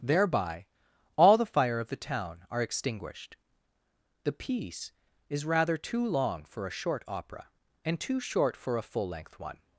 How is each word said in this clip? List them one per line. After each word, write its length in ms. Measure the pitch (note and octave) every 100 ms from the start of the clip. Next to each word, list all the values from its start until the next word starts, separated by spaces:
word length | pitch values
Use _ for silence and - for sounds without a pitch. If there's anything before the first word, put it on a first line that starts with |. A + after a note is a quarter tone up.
Thereby 640 | A#2+ E3 G3+ C3 F2 E2 - _ _ _ _
all 220 | - F3+ A3
the 80 |
fire 340 | A3+ - B2+ A#2
of 100 | A#2
the 60 |
town 500 | C3 - B2+ F2+ E2+ -
are 120 | A#2
extinguished! 760 | A#2 - C3 G#2+ C#2 - - - _ _ _ _ _ _ _ _
The 80 | -
piece 600 | - - B3+ F#2+ - - _ _ _ _
is 180 | D3 D3+
rather 320 | D#3+ E3 D#3+
too 280 | - A#3+ A#3+
long 400 | C#3+ B2+ E2 D#2+
for 200 | - F#2+
a 60 |
short 320 | - F3+ C#3 -
opera 400 | F#2+ - - - _ _ _ D#3+
and 140 | E3+
too 200 | - C4
short 360 | - G3 C#3 -
for 220 | - A#2+
a 40 |
full 260 | - A#2 F#2+
length 320 | E2 D#2+ -
one. 200 | D2+ C#2+ _